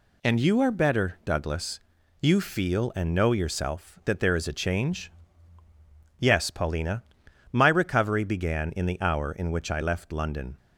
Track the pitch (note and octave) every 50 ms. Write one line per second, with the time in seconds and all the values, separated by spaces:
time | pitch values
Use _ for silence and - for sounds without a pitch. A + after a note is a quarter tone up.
0 | _ _ _ _ - A#2+ A#2 A#2 B2 E3+ G#3 A#3+ C4+ B3+ A3+ F3 D#3+ D3 B2+ A2+
1 | G2 F#2 - _ _ - D#2+ D2+ D2 D#2 D2 D#2 - - - - _ _ _ _
2 | _ _ _ _ - D3 F3+ G3+ F#3 - - - F#2+ F2+ F2+ G2+ A#2+ B2 - F#2+
3 | E2+ E2 E2 F2+ G#2+ A#2 A#2+ G#2 F2 D#2 - - - C2+ D2+ E2 - - - -
4 | _ - G#2 F2 - F#2 F2 E2+ D#2+ - - - - F#2+ F2+ G2 A#2+ D#3 F3+ -
5 | - - - - - _ _ _ - - - - - - _ - - _ - -
6 | - _ _ _ B2 B2+ A2 E2+ - - _ - F2+ E2 D#2+ E2 D#2+ E2 G2 A#2
7 | - _ _ _ _ - _ _ _ - - A#2+ C3 D3+ D#3+ F3+ F3 - - A#2+
8 | G#2+ G#2 G#2+ G#2+ G#2+ G2 G#2+ F#2 F2+ E2 D#2+ D#2+ D#2 E2 - F#2+ F2+ F2+ F2+ -
9 | F#2+ F2+ D#2 D2+ D2 D2 - - F2+ E2+ E2 E2+ - - D#2+ D2+ D2+ E2 E2+ -
10 | - _ D#2+ D#2 D#2 D#2 D2 D2 C2 B1 C2 - _ _ _